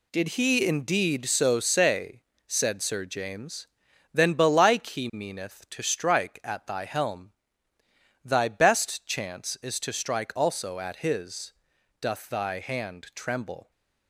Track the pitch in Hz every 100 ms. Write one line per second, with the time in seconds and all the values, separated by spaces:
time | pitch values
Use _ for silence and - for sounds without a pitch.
0 | _ 165 160 - 254 254 190 151 127 196
1 | 185 139 127 - 135 120 - - 170 98
2 | 90 - _ _ _ - 123 98 - 104
3 | 95 101 95 98 143 - - _ _ _
4 | _ 151 170 156 160 156 190 240 - -
5 | 123 110 101 95 98 - - - - -
6 | 165 160 92 - 113 104 - 95 95 147
7 | 131 90 95 _ _ _ _ _ _ _
8 | _ _ 127 127 117 107 175 226 - -
9 | - - 95 90 - - 127 - - -
10 | - 117 110 127 143 - 95 92 92 87
11 | 160 117 90 - - _ _ _ _ _
12 | 120 104 - 110 101 92 92 127 104 90
13 | - - - 123 104 85 - _ _ _